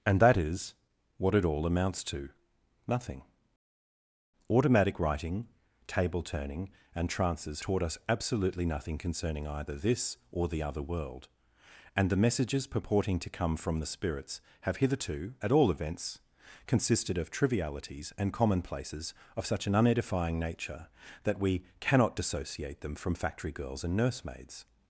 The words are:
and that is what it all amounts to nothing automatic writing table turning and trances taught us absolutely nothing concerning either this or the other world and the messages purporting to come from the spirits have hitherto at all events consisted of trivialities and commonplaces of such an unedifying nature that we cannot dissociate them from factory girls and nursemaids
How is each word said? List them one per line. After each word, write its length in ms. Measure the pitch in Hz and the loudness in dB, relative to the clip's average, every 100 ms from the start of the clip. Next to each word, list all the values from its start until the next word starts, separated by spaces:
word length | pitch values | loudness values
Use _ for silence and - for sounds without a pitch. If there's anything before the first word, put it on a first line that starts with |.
and 140 | - 98 | 4 8
that 180 | 117 110 | 8 8
is 380 | 78 90 - - _ _ _ _ | 2 -2 -6 -14 _ _ _ _
what 180 | 92 | 4
it 100 | 101 | 4
all 200 | 87 73 | 4 2
amounts 380 | 82 87 95 87 | 2 2 2 -2
to 240 | - 73 69 _ _ _ _ _ - | -6 -8 -8 _ _ _ _ _ -4
nothing 360 | 123 - 67 - _ _ _ _ _ _ _ _ _ _ _ _ | -4 -4 -14 -16 _ _ _ _ _ _ _ _ _ _ _ _
automatic 500 | 113 143 117 98 95 | 2 6 6 4 2
writing 480 | 80 76 82 90 - _ _ _ - | -2 0 -4 -6 -8 _ _ _ -6
table 360 | - 90 87 | -2 0 -2
turning 460 | - 78 71 71 95 - _ | -4 -6 -6 -8 -10 -12 _
and 140 | 85 87 | -4 -4
trances 520 | - 90 82 78 76 | 0 0 0 -6 -8
taught 240 | - 95 | -2 -2
us 140 | 85 - - | -2 -4 -4
absolutely 580 | 117 - 113 92 90 87 | -4 -2 0 0 0 -2
nothing 320 | 76 - 78 | -2 -6 -6
concerning 480 | 87 82 85 76 76 | -4 -4 -4 -4 -6
either 300 | 73 73 71 | -6 -8 -2
this 420 | 95 123 - - _ | 0 0 -2 -10 _
or 160 | 90 87 | -2 -2
the 140 | 78 | 0
other 200 | 76 73 | -2 -4
world 460 | 71 85 69 65 - _ _ _ - - - - | -4 -4 -4 -10 -16 _ _ _ -20 -20 -6 0
and 140 | 95 | 2
the 60 | 95 | 4
messages 500 | 117 - 120 135 - | 4 2 0 -2 -2
purporting 540 | 113 - 104 98 90 | -6 2 2 2 -2
to 100 | - | -4
come 260 | - 85 80 | -2 -2 0
from 240 | 92 80 | -2 -4
the 60 | 76 | -4
spirits 560 | - 95 71 - - _ _ | -4 -4 -4 -8 -14 _ _
have 160 | - - | -4 0
hitherto 560 | 135 131 - 73 92 131 | 0 0 -4 -6 -8 -6
at 100 | 104 | 2
all 180 | 147 120 | 6 6
events 500 | 76 78 85 - - _ _ - - - | 2 -2 -6 -10 -14 _ _ -20 -20 0
consisted 520 | 120 - 113 - 90 | 0 4 0 2 -4
of 120 | 80 | -4
trivialities 840 | - 135 113 76 73 - 73 73 - | 0 0 2 -2 -6 -10 -10 -12 -2
and 160 | 101 | -2
commonplaces 800 | - 113 92 - 69 71 76 80 - - - | 4 4 4 0 -8 -6 -8 -10 -14 -10 -8
of 100 | - | -4
such 220 | 107 104 | -2 2
an 80 | 101 | 4
unedifying 640 | 117 117 - 92 85 82 | 4 4 0 -2 0 0
nature 480 | 82 82 - 76 82 _ - - | -4 -6 -10 -12 -14 _ -20 -4
that 160 | - 98 | -2 2
we 240 | 98 92 - _ | 2 2 -4 _
cannot 360 | - 135 110 - | 4 6 6 2
dissociate 680 | - 76 67 - 71 71 | -4 -4 -6 -8 -8 -8
them 140 | 76 76 | -8 -4
from 180 | 95 | -2
factory 380 | 85 80 - 85 | -2 -2 -4 -8
girls 320 | 76 67 67 | -6 -8 -6
and 120 | 85 95 | -2 0
nursemaids 680 | 123 123 - 64 65 - - _ | 0 -2 -12 -14 -16 -18 -20 _